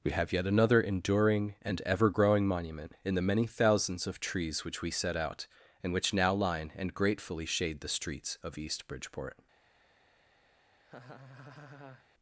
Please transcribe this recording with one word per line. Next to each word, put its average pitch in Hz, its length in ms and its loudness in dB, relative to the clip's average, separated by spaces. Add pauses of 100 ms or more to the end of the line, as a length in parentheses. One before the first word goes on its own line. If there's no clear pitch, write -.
We 80 80 0
have 82 220 -2
yet 90 140 0
another 110 340 6
enduring 104 800 0
and 107 200 -4
ever 95 280 4
growing 101 380 4
monument 82 460 -4 (120)
in 95 100 0
the 90 60 2
many 98 240 2
thousands 107 640 2
of 95 120 -8
trees 82 460 -4
which 82 160 -8
we 87 80 -2
set 85 260 -2
out 80 300 -4 (380)
and 90 100 -2
which 90 200 0
now 92 200 4
line 85 420 0
and 85 180 -4
gratefully 98 520 -2
shade 78 360 -4
the 78 60 -10
streets - 540 -6
of 78 160 -8
East 76 300 -8
Bridgeport. - 540 -10 (2750)